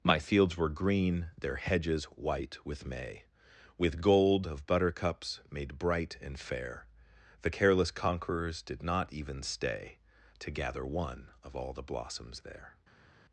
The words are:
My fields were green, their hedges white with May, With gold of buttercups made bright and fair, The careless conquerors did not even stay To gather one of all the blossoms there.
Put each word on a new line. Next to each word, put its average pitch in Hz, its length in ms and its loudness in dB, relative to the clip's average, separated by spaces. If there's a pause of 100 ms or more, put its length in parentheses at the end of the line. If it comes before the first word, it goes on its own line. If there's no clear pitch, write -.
My 85 140 4
fields 92 400 6
were 80 120 2
green, 90 680 2
their 67 200 -4
hedges 80 480 0
white 71 600 -4
with 73 220 -8
May, 62 380 -10 (520)
With 80 240 2
gold 98 460 6
of 73 180 -8
buttercups 90 760 0 (100)
made 71 260 -8
bright 85 420 -2
and 69 200 -10
fair, 62 480 -8 (540)
The 85 100 0
careless 92 420 6
conquerors 85 720 -2
did - 200 -10
not 85 300 -2
even 69 320 -8
stay 53 540 -6 (420)
To - 120 -10
gather 65 340 -6
one 69 460 -4 (120)
of 65 100 -14
all 65 200 -6
the 65 100 -10
blossoms 60 580 -8
there. - 380 -18 (540)